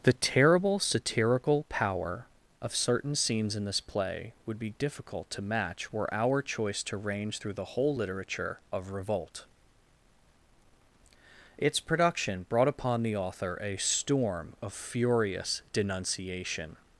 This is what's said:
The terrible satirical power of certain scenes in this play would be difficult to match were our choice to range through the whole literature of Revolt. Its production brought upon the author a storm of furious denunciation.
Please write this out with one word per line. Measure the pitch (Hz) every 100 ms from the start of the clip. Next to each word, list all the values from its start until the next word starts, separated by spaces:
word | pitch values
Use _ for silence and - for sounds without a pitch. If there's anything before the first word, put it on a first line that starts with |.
The | -
terrible | 127 - 131 143 180 196 196
satirical | - 113 - - 113 127 - 147 -
power | - 104 92 87 90 - _ _ _
of | 123
certain | - - 120 143
scenes | 147 - 110 107
in | 104
this | 101 -
play | - 104 95 85 90 - -
would | 107
be | 110 104
difficult | 143 - - 92 -
to | -
match | 101 113 90 - -
were | 110 98
our | 107 120 139
choice | - - 104 101
to | - 101
range | 104 101 107 -
through | 107
the | 95
whole | 95 - 143
literature | 135 95 95 92 - 92 - _
of | 98 92
Revolt. | 98 95 101 80 - - _ - _ _ _ _ _ _ _ _ - _ - _ _ - - - - - -
Its | 147 -
production | - 160 170 - - 92 90
brought | 117 135
upon | 143 127 117
the | 113 104
author | 92 - 95 87
a | 101 95
storm | - - - 139 113 87 82 -
of | 104
furious | - - 120 120 120 104 90 - - -
denunciation. | 113 101 95 92 - 92 90 92 - 80 80 _